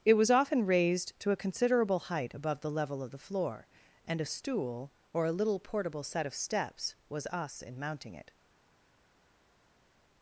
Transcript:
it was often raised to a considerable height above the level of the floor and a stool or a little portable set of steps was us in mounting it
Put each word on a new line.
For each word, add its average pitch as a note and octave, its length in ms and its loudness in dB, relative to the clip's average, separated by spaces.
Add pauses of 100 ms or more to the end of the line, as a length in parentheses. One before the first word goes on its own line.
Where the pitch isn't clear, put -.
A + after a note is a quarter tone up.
it A3 120 8
was G#3+ 160 6
often B3+ 340 4
raised F3+ 540 4
to G3+ 120 0
a G3 60 4
considerable A3 600 2
height D3 340 -4
above D3+ 280 -4
the D3+ 100 -4
level C#3+ 300 -2
of B2+ 100 -8
the C#3 60 -14
floor D3 500 -4 (380)
and E3 160 -2
a D3 40 0
stool C#3 680 -4 (200)
or E3 140 2
a E3 60 2
little G3+ 280 0
portable D#3 440 -4
set D#3 220 -4
of C#3 100 -4
steps - 600 -4 (140)
was D3 200 -6
us E3+ 340 -8
in B2 180 -12
mounting C#3+ 340 -8
it - 160 -16 (1900)